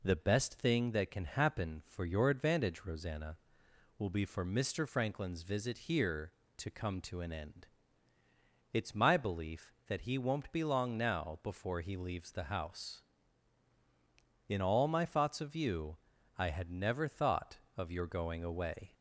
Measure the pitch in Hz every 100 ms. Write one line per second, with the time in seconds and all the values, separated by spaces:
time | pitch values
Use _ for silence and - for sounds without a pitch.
0 | 95 87 101 120 - - 127 120 120 110
1 | 95 101 82 - 151 - 82 78 - -
2 | 87 98 131 135 151 165 107 85 95 80
3 | 85 78 78 80 _ _ - - - _
4 | 101 101 98 - 90 107 135 - 151 131
5 | 110 - 95 87 82 104 117 117 - 160
6 | 98 78 78 _ _ - - - 107 95
7 | - 90 85 80 76 - - _ _ _
8 | _ _ _ _ _ _ _ 113 - 104
9 | 127 175 113 85 80 80 - _ - 98
10 | 117 135 123 143 - 165 156 135 123 113
11 | 117 90 78 80 - - 95 87 80 95
12 | 90 87 - - 78 101 76 - - -
13 | _ _ _ _ _ _ _ _ _ _
14 | _ _ _ _ - 101 92 110 147 165
15 | 170 156 151 - 147 160 143 82 76 78
16 | _ _ _ - 90 78 87 90 101 127
17 | 156 - 143 90 - - _ - 85 87
18 | 87 90 82 82 85 85 85 - 98 _